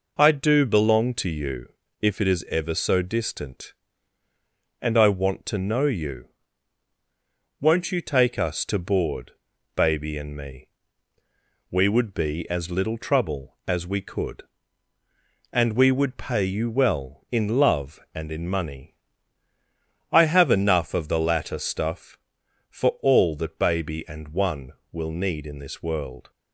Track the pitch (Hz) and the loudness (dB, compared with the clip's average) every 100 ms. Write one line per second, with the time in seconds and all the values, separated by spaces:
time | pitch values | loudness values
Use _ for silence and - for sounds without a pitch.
0 | _ - 151 147 151 147 131 104 107 110 | _ 4 4 4 4 4 6 4 6 4
1 | 120 120 90 78 69 64 60 _ _ _ | 2 -2 -4 -2 -4 -6 -10 _ _ _
2 | 104 - 95 90 - 82 78 82 - 92 | -2 2 2 2 0 -4 -2 -4 0 0
3 | 90 117 - - 67 65 - _ _ _ | 0 -4 -4 -8 -10 -10 -20 _ _ _
4 | _ _ _ _ _ _ _ _ 117 113 | _ _ _ _ _ _ _ _ 0 4
5 | 107 95 95 95 - 98 95 117 147 101 | 4 4 -2 -2 -6 -4 -2 0 0 -2
6 | 73 64 - _ _ _ _ _ _ _ | -4 -6 -14 _ _ _ _ _ _ _
7 | _ _ _ _ _ _ 147 175 - 180 | _ _ _ _ _ _ 2 2 0 -6
8 | - 131 123 - 82 - - 98 87 98 | 0 2 2 2 -4 -4 -4 -4 0 0
9 | 80 65 64 _ _ _ _ - 82 80 | 0 -4 -10 _ _ _ _ 0 0 0
10 | 76 73 73 73 71 65 - _ _ _ | -4 -6 -8 -8 -10 -12 -20 _ _ _
11 | _ _ _ _ _ _ _ 92 98 113 | _ _ _ _ _ _ _ 2 4 2
12 | 113 87 78 78 - 87 82 90 101 117 | 0 -2 -2 -2 -4 -4 -2 -2 -2 -4
13 | - 139 92 71 65 _ - 90 87 101 | 0 0 0 -6 -8 _ -4 -4 -2 -6
14 | - - 71 60 - _ _ _ _ _ | -4 -6 -6 -8 -20 _ _ _ _ _
15 | _ _ _ _ _ 120 120 107 131 131 | _ _ _ _ _ 0 0 4 4 4
16 | 139 - - 120 95 101 117 117 127 76 | -2 -4 -4 0 0 0 -2 2 2 0
17 | 67 71 _ 117 107 123 139 76 69 - | -4 -16 _ -2 0 2 2 2 -4 -14
18 | _ 82 78 78 85 95 80 67 65 _ | _ -10 -6 -6 -2 -2 -4 -8 -16 _
19 | _ _ _ _ _ _ _ _ _ _ | _ _ _ _ _ _ _ _ _ _
20 | _ 160 160 180 156 98 101 90 82 90 | _ 4 4 4 4 4 4 2 2 -4
21 | 76 82 82 82 - 78 - - 80 82 | 0 0 2 0 -2 -6 -6 -2 -4 -4
22 | - - _ _ _ _ _ - 127 - | -14 -20 _ _ _ _ _ -2 -2 0
23 | 135 127 87 78 80 _ 92 85 80 80 | 2 4 4 0 -6 _ 0 0 -4 -8
24 | - 76 73 80 95 73 65 - _ 80 | -8 -12 -6 -2 -2 -2 -10 -20 _ -6
25 | 80 82 98 78 73 71 71 - 82 80 | -6 -2 -2 -4 -8 -10 -12 -8 -4 -4
26 | 67 64 - _ _ | -6 -12 -20 _ _